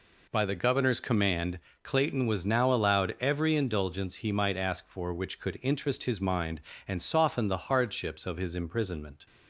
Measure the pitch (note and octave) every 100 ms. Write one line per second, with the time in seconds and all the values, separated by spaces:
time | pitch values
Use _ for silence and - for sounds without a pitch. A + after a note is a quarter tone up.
0 | _ - _ A2 G2+ F2+ B2 C3 C3 A#2+
1 | - A2 G2+ E2+ F2 F2 _ _ - C3+
2 | D3 D3+ A#2+ G#2 F#2 A2+ B2+ B2 G#2 G2+
3 | F#2 - C3 D3 D#3 D#3 C3+ G#2 F#2+ F2+
4 | F#2+ - A2 G2+ G2+ F#2 F#2+ F2+ - F#2+
5 | F2+ E2+ F#2 - F#2+ - B2+ C#3+ C#3+ B2+
6 | - G2+ F#2+ F2+ E2 D#2+ - - - F#2
7 | - D#3+ D#3 - G#2 F#2 - C3+ A#2+ -
8 | E2 - F#2 E2+ F#2 F2 E2 A#2 G2 D#2+
9 | D2 C#2+ - -